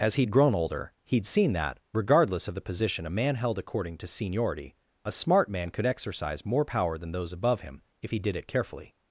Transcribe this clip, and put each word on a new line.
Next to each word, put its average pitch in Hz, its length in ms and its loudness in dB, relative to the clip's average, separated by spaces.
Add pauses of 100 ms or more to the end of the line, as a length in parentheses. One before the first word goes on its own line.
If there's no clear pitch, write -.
As 110 140 4
he'd 117 160 2
grown 131 240 6
older, 78 380 -2 (100)
he'd 113 240 0
seen 190 260 4
that, 78 240 -2 (160)
regardless 107 540 4
of 92 80 -6
the - 140 -8
position 92 360 -2
a 85 120 -4
man 135 180 0
held 113 240 -2
according 85 400 -6
to 92 80 -6
seniority, 90 680 -2 (320)
a 107 60 -2
smart 175 360 4
man 90 220 -4
could 104 160 -4
exercise 80 580 -4
more 131 220 0
power 87 320 0
than 82 140 -8
those 87 200 -4
above 107 300 0
him 69 220 -16 (200)
if 110 120 -6
he 113 80 -2
did 98 160 -2
it 85 100 -6
carefully. - 480 -6 (180)